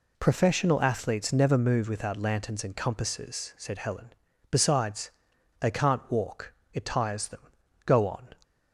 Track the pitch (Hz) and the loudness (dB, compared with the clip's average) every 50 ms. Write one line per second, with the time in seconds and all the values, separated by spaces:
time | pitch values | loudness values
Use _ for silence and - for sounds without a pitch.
0 | _ _ _ _ - 151 135 - 185 185 165 - - 175 156 131 - 131 120 - | _ _ _ _ 2 2 4 4 2 2 2 2 2 2 2 4 2 0 0 0
1 | - - 113 107 - - 135 131 139 139 143 127 120 123 123 117 107 110 110 - | -2 -4 -4 -2 -2 0 2 4 4 4 4 4 4 4 2 2 0 -2 -4 -4
2 | - 104 98 101 104 107 107 104 104 - 107 104 - 98 95 - - 127 110 - | -4 -6 -4 -2 -2 -2 -2 -2 -4 -6 -8 -8 -8 -8 -8 -4 -4 -4 -2 -2
3 | 117 - - - 117 - 120 - - - - _ - - 104 - - 110 95 - | -4 -6 -6 -8 -10 -10 -10 -10 -12 -12 -14 _ -10 -10 -8 -6 -6 -8 -8 -8
4 | - - - _ _ _ _ _ _ _ - 135 - - 151 131 113 107 107 - | -12 -20 -20 _ _ _ _ _ _ _ 2 2 4 4 2 2 0 -2 -6 -10
5 | - - _ _ _ _ _ _ _ _ _ _ - 117 - - 147 139 131 117 | -12 -14 _ _ _ _ _ _ _ _ _ _ -2 -2 0 2 2 2 2 2
6 | - - 123 113 98 - - - - - _ _ _ _ _ 135 - - - 135 | -2 -2 -2 -2 -2 -2 -8 -14 -16 -18 _ _ _ _ _ -8 -6 -2 0 0
7 | 113 107 104 107 - - - - _ - _ _ _ _ _ _ _ - 139 117 | 0 0 -2 -6 -8 -8 -10 -20 _ -20 _ _ _ _ _ _ _ 4 4 4
8 | 104 92 92 - - - - _ _ _ _ _ _ _ | 4 2 -4 -8 -14 -20 -20 _ _ _ _ _ _ _